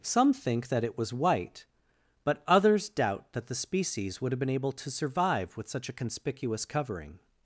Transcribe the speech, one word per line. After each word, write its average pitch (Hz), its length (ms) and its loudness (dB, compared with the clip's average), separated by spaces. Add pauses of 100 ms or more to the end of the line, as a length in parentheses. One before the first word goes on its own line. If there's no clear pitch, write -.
Some 269 320 4
think 120 360 0
that 120 140 2
it 117 140 -4
was 117 160 -2
white, 127 520 0 (580)
but 147 240 0
others 196 420 6
doubt 104 440 0
that 117 140 -6
the 127 80 -8
species 117 680 -4
would 127 100 -2
have 127 80 -2
been 131 100 0
able 135 220 0
to 131 180 -10
survive 139 680 -2
with - 140 -10
such - 200 -8
a 127 40 -12
conspicuous 120 720 -6
covering. 92 540 -6 (260)